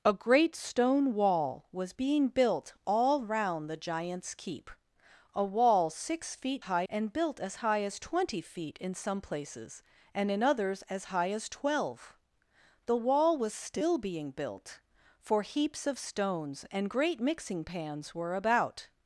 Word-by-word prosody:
A 210 - +7
great 265 - +5
stone 260 +2 +3
wall 170 -9 +2
was 185 0 -6
being 275 +4 +2
built 245 -2 +2
all 245 +6 +4
round 190 -8 -1
the 160 - -4
Giant's 170 +2 -5
Keep - - -10 0.6
a 200 - +2
wall 200 -4 +5
six 320 - -5
feet 270 -2 -4
high 180 0 0
and 215 0 -3
built 315 -4 -1
as 190 +1 -6
high 215 -3 +2
as 200 0 -4
twenty 350 - -1
feet 160 -2 -10
in 185 0 -6
some 195 +2 -3
places 145 - -9 0.3
and 200 +1 0
in 200 +4 +1
others 200 -8 +2
as 190 0 -7
high 180 0 0
as 220 +1 -4
twelve. 290 +1 -2 0.7
The 235 - +3
wall 285 +7 +4
was 220 -6 -2
still 335 +9 0
being 170 - -6
built, 135 -9 -8 0.4
for 215 -1 +1
heaps 295 +7 -2
of 280 -3 -1
stones 160 -8 -3
and 195 0 -2
great 295 +10 +1
mixing 235 - -2
pans 150 -4 -8
were 170 +2 -3
about. 225 +4 +2
200 Hz, 155 wpm, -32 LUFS, 175-260 Hz, 0.7 s, A